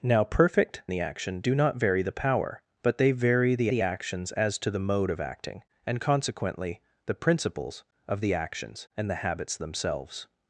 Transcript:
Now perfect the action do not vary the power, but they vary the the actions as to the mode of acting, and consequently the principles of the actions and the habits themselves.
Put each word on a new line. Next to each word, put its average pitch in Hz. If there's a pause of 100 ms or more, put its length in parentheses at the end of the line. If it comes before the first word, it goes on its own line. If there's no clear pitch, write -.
Now 117
perfect -
the 90
action 90
do 123
not 139
vary 95
the 95
power, - (200)
but 120
they 135
vary 123
the 117
the 117
actions 90
as 107
to -
the 101
mode 98
of 80
acting, - (200)
and 120
consequently 104 (260)
the -
principles - (260)
of 101
the 101
actions 80
and 107
the 87
habits 87
themselves. 80 (220)